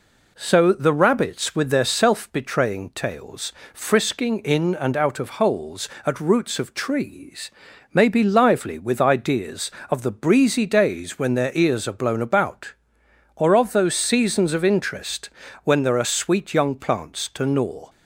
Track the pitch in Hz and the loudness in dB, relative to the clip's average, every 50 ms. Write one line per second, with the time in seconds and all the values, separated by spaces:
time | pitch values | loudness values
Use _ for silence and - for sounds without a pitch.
0 | _ _ _ _ _ _ _ - - - - 175 170 180 196 190 139 160 151 147 | _ _ _ _ _ _ _ -14 -2 2 4 6 6 4 2 4 2 2 4 4
1 | 180 226 262 131 143 107 - - - - _ 160 156 131 139 131 123 - - - | 4 4 4 2 -2 -4 -4 -8 -8 -4 _ -2 0 2 2 2 2 2 2 2
2 | - - - - - _ - 143 131 - - 143 131 110 98 95 95 92 _ - | 2 2 2 0 -4 _ -6 -6 -6 -2 0 0 0 0 -2 -6 -10 -12 _ -8
3 | - 117 80 71 - - - - - - _ - - - _ - - - 214 220 | -6 -6 -8 -10 -16 -18 -12 -12 -12 -12 _ -16 -20 -20 _ -14 -2 0 0 2
4 | - - - - 254 233 226 - - 151 147 151 165 175 180 151 143 131 131 147 | 2 -2 -4 -4 -4 -2 -2 -4 0 0 0 2 2 0 -2 0 -2 -2 0 0
5 | 151 143 - - 127 - - - 220 196 120 87 76 78 80 95 - - - - | 0 0 -2 -4 -10 -10 -2 0 0 0 0 -2 -6 -12 -10 -12 -12 -12 -14 -6
6 | - 151 139 - 156 160 214 247 208 - - - 127 - _ - - - 285 285 | -4 -4 -4 -2 0 2 2 2 2 -4 -6 -6 -8 -8 _ -10 -6 -4 -4 -4
7 | - - - - - - - - - - _ _ - - - - _ _ _ 170 | -4 -6 -10 -20 -20 -20 -16 -16 -16 -16 _ _ -20 -20 -20 -20 _ _ _ 4
8 | 220 240 196 233 220 202 190 226 247 240 180 - - 92 80 80 87 117 127 123 | 4 4 4 2 2 4 4 4 4 4 4 2 -2 -10 -10 -8 -4 -4 0 2
9 | 131 135 139 127 - 151 139 117 90 78 - - - - - - - - 156 127 | 4 4 4 2 2 -2 -2 -2 -2 -6 -10 -10 -10 -12 -12 -16 -6 -6 -6 -2
10 | 117 127 104 - - 156 208 269 269 226 - 247 220 180 - 208 202 139 90 85 | -2 -6 -6 -2 2 2 4 4 4 2 2 -2 -2 2 2 2 2 2 0 -6
11 | 90 - - - 139 127 123 123 127 131 - 160 170 156 127 113 - 120 104 - | -10 -12 -6 -4 -2 0 2 0 0 0 2 2 2 2 2 0 -4 -8 -6 -2
12 | 131 120 113 113 120 117 - 202 175 101 - _ - - - _ _ _ _ _ | -2 -2 0 -2 -2 0 2 0 0 0 -6 _ -20 -20 -20 _ _ _ _ _
13 | _ _ _ _ _ _ _ - 156 165 190 233 247 - - 208 190 175 - - | _ _ _ _ _ _ _ 0 2 4 4 4 4 2 0 0 2 2 0 -2
14 | - - 240 247 233 196 - - 185 160 151 165 170 190 208 185 - - - 98 | -2 0 0 2 2 0 2 0 0 0 0 0 0 2 2 0 -2 -4 -8 -8
15 | - - - - - - _ - - - - - _ 151 147 147 135 131 120 123 | -10 -10 -10 -10 -12 -16 _ -20 -20 -20 -20 -6 _ 2 2 2 2 2 0 0
16 | 120 - - - - - 175 202 - - - 156 147 143 135 131 - - 127 95 | 0 -2 -2 -4 0 0 0 -2 -2 -2 0 0 0 0 -2 -4 -2 -4 -4 -4
17 | 80 85 - - - - _ - 135 135 139 139 123 90 78 - - - _ _ | -4 -12 -12 -12 -12 -10 _ -4 -2 0 0 0 -2 -2 -6 -12 -16 -20 _ _
18 | _ | _